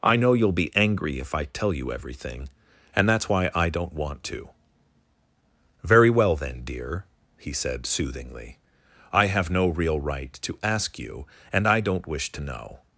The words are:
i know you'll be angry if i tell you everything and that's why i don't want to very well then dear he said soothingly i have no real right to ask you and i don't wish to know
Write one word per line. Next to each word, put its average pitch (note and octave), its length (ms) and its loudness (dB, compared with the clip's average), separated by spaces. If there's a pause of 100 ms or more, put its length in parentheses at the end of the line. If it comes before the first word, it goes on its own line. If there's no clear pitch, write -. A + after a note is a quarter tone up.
i A2+ 120 4
know B2 180 4
you'll A2+ 180 4
be F#2+ 240 -2
angry F#2+ 440 2
if C2 160 -6
i D2+ 100 -2
tell G2 280 -2
you B1+ 180 -4
everything B1 580 -10 (460)
and G2+ 120 2
that's A2 220 0
why F#2 240 2
i E2+ 160 2
don't E2 240 -4
want D2 300 -6
to - 260 -10 (1300)
very A#2 260 8
well A2 260 4
then B1+ 280 -8
dear B1+ 420 -8 (320)
he D2 160 -10
said B1 320 -6
soothingly B1 720 -6 (560)
i G2+ 140 4
have F#2+ 240 0
no F#2 160 4
real D#2+ 320 0
right C#2 420 -6
to - 220 -6
ask G#2+ 340 -2
you - 300 -12 (260)
and G2+ 140 2
i A2 140 4
don't F#2+ 260 -2
wish D2 240 -6
to D2+ 100 -10
know A#1+ 400 -10 (200)